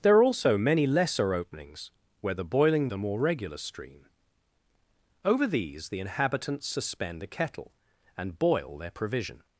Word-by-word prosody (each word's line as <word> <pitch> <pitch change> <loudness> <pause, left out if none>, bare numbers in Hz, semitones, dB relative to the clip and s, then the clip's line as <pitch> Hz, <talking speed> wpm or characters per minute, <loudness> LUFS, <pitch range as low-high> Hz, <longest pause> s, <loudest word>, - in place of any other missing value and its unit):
There 205 0 +8
are 220 - +10
also 250 - +4
many 145 +7 +4
lesser 140 - +2
openings, 75 -4 -8 0.3
where 100 -2 -2
the 95 +1 -6
boiling 145 - +3
a 100 - -5
more 105 +2 -3
regular 145 - -1
stream. 70 +1 -11 1.2
Over 255 +9 +4
these 80 -3 -3
the 95 -1 -6
inhabitants 140 +7 -2
suspend 85 -1 -4
a - - -10
kettle, - - -5 0.4
and 90 -2 -8
boil 70 -2 +1
their 85 +2 -10
provision. 110 -1 -5
105 Hz, 150 wpm, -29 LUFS, -, 1.2 s, are